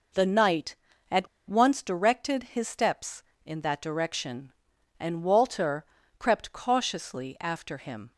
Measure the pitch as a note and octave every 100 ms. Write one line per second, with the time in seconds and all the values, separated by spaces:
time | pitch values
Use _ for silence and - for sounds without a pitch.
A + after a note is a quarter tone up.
0 | _ - F#3+ G#3 G#3 E3 - - _ _
1 | _ F#3+ F#3 _ - G#3 C4 C4+ - F3
2 | G#3 B3 - C4+ B3 A#3+ A3+ - A3 -
3 | - - _ _ - D#3 D3+ D3 D#3+ D#3
4 | E3 - C#3 B2 C#3 _ _ _ _ _
5 | E3 E3+ F3 G#3 B3+ - D#3+ D3 - _
6 | _ _ B3 G#3 - - - B3+ - E3
7 | - B2+ C3 - - B2+ - C#3+ - A2+
8 | A2